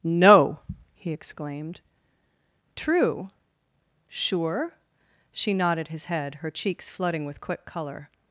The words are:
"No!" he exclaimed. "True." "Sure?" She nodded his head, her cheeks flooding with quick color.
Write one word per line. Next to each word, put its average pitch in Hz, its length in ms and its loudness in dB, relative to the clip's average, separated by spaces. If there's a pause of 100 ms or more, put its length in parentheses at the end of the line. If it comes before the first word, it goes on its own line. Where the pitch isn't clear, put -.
"No!" 170 560 8 (380)
he 170 160 -8
exclaimed. 151 680 -10 (920)
"True." 190 560 0 (800)
"Sure?" 180 640 -2 (600)
She - 200 -2
nodded 170 360 0
his 160 160 -8
head, 143 300 -4
her 156 160 -8
cheeks - 380 -6
flooding 165 360 -4
with 143 160 -10
quick - 240 -8
color. 147 440 -10 (220)